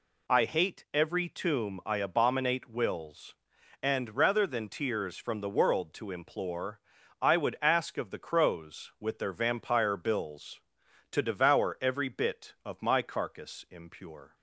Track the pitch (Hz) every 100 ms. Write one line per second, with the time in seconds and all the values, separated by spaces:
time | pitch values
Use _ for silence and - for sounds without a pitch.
0 | _ _ _ 127 113 156 185 - _ 147
1 | 156 175 175 - 180 139 107 95 101 104
2 | 98 101 120 131 127 127 - 113 113 87
3 | 78 78 - _ _ _ _ - 139 135
4 | 117 107 160 202 190 123 107 - 139 110
5 | 95 - - 107 101 107 180 104 82 -
6 | 104 90 85 - 92 87 95 107 _ _
7 | _ _ 135 170 143 - 151 170 - -
8 | 107 98 - 165 147 87 78 - - _
9 | 110 - 101 87 117 120 - 120 107 98
10 | 110 107 80 73 - - _ _ _ -
11 | _ - 117 101 135 139 98 - 127 127
12 | 135 - 117 - - _ 107 95 110 127
13 | - 113 87 - 76 - - 85 82 -
14 | 87 76 69 _